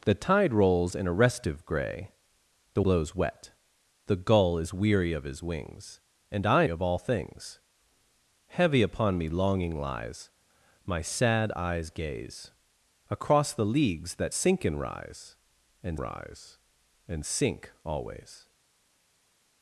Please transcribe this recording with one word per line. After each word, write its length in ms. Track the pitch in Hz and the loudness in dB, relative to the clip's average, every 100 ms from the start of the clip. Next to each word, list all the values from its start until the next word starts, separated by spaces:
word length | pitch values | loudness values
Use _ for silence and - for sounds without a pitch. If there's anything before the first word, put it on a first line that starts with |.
The 120 | - | 2
tide 360 | 101 - 202 185 | 0 2 4 4
rolls 440 | 107 95 87 90 | 6 6 4 2
in 100 | - | 0
a 80 | 92 | -2
restive 500 | 87 123 - 90 73 | 4 4 4 -6 -6
gray, 480 | - 78 58 50 98 _ _ _ _ _ _ | -4 -4 -4 -8 -14 _ _ _ _ _ _
The 80 | - | 0
blows 320 | 92 90 78 | 4 2 2
wet. 380 | 90 82 - - _ _ _ _ _ - | -2 -4 -4 -20 _ _ _ _ _ -4
The 100 | 95 | -2
gull 420 | 92 110 90 85 | 4 6 6 2
is 140 | 82 | -4
weary 400 | 92 107 101 87 | 0 2 4 2
of 140 | 78 69 | -2 -6
his 180 | 67 | -8
wings, 560 | 85 80 50 50 - - _ _ _ | -6 -6 -8 -16 -18 -20 _ _ _
And 140 | 104 101 | -2 2
I 180 | 147 165 | 2 2
of 120 | 85 | 0
all 160 | 90 90 | 0 -2
things. 600 | - 110 57 - - - _ _ _ _ _ _ _ _ _ | -2 -4 -4 -14 -18 -20 _ _ _ _ _ _ _ _ _
Heavy 340 | - 175 139 | 0 4 4
upon 380 | 98 - 107 90 | 4 2 0 2
me 100 | 80 | 0
longing 500 | 82 98 95 87 80 | 0 2 2 0 -2
lies, 520 | 69 60 57 - - _ _ _ _ _ - | -4 -6 -8 -12 -18 _ _ _ _ _ -6
My 160 | 85 | -4
sad 500 | 80 - 120 113 110 | -4 0 2 4 0
eyes 380 | - 87 85 78 | -2 -2 -4 -4
gaze 600 | - 78 58 64 - - _ _ _ _ _ _ | -6 -6 -6 -10 -14 -20 _ _ _ _ _ _
Across 420 | 107 - 147 147 | -8 2 2 2
the 140 | - 104 | -2 0
leagues 480 | 131 131 80 85 | 2 0 -2 -8
that 200 | - 82 | -6 -4
sink 320 | - 180 185 | 0 0 2
and 160 | 101 73 | -2 -2
rise 560 | 62 50 50 - - _ _ _ _ _ | -6 -8 -14 -18 -20 _ _ _ _ _
And 180 | 90 76 | -8 -6
rise 580 | 58 50 50 - - - _ _ _ _ - | -6 -8 -14 -18 -20 -20 _ _ _ _ -10
And 180 | 82 | -8
sink 460 | 73 - 131 76 - _ | -6 -2 -2 -2 -12 _
always. 640 | 82 73 55 - - - _ _ _ _ _ _ _ _ _ _ _ _ | -8 -6 -6 -14 -18 -20 _ _ _ _ _ _ _ _ _ _ _ _